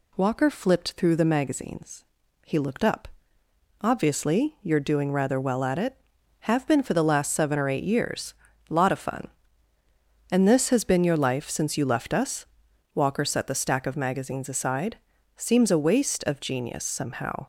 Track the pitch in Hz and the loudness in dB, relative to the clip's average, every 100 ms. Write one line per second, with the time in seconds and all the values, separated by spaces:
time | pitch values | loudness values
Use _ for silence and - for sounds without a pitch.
0 | _ - 190 226 302 - 185 175 - - | _ 0 0 4 0 2 2 2 2 0
1 | 175 165 160 151 135 - - - - - | 2 4 4 2 0 -6 -10 -12 -14 -20
2 | _ _ _ _ _ 160 139 - 220 - | _ _ _ _ _ -2 -2 0 0 0
3 | - - _ _ _ _ _ _ 208 247 | -10 -20 _ _ _ _ _ _ -2 2
4 | 151 139 151 180 302 _ 175 151 139 147 | 0 0 0 2 0 _ 0 0 2 0
5 | 143 143 135 131 135 127 131 139 247 - | 0 -2 0 -2 -2 -2 -2 -2 -4 -6
6 | _ _ _ _ - 247 - 302 262 170 | _ _ _ _ -2 0 4 2 4 2
7 | 156 143 143 - 151 147 139 135 165 233 | 4 2 0 0 0 0 0 -2 0 -2
8 | - - - _ _ _ _ 160 190 156 | -2 -6 -12 _ _ _ _ 2 2 2
9 | - - - _ _ _ _ _ _ _ | -4 -8 -14 _ _ _ _ _ _ _
10 | _ _ _ 185 190 262 - 240 - 185 | _ _ _ 4 6 4 4 0 2 2
11 | 175 165 131 131 - - 151 - 135 117 | 4 2 0 -2 -6 -4 -2 -2 0 0
12 | - 175 262 - - _ _ _ _ - | 0 -2 -2 -8 -14 _ _ _ _ -2
13 | 139 139 143 - - 135 - 131 135 135 | 0 0 -2 -4 -4 -4 -2 -2 -2 -4
14 | 131 131 131 135 131 131 135 131 196 - | -4 -4 -6 -8 -6 -4 -4 -4 -6 -10
15 | _ _ _ - - 240 214 165 151 240 | _ _ _ -14 2 4 4 4 4 2
16 | 277 - - 143 - 131 120 - - - | 0 -4 -4 -6 -6 -6 -6 -8 -8 -6
17 | - - - - | -8 -6 -8 -8